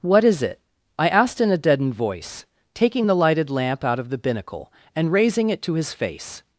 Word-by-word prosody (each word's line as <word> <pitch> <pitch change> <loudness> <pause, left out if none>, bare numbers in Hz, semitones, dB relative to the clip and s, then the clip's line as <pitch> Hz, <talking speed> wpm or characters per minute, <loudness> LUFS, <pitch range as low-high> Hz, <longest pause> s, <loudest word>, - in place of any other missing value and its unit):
"What 200 +4 +5
is 215 - +4
it?" - - -4 0.4
I 155 - +3
asked 210 +9 +3
in 225 -4 +3
a 185 - +3
deadened 140 -4 +1
voice, 105 -7 -7 0.3
taking 235 -1 +1
the 190 -2 +3
lighted 160 -3 +2
lamp 130 0 -3
out 120 0 -1
of 125 -1 -9
the 135 - -4
binnacle, 115 -5 -6 0.2
and 160 +1 -1
raising 220 +2 +2
it 200 - -3
to 170 - -3
his 160 -2 -3
face. - - -8
160 Hz, 210 wpm, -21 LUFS, 130-205 Hz, 0.4 s, What